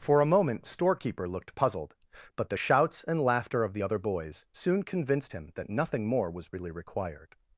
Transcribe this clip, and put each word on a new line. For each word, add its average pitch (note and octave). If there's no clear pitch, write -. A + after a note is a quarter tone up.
For D3
a D3
moment D#3
storekeeper C3
looked F2+
puzzled, F#2
but -
the G2
shouts D3
and E3
laughter A#2+
of G2
the G#2
other G2
boys F2+
soon F#3
convinced C#3+
him D#2+
that -
nothing A#2
more A2
was E2+
really F2
required. E2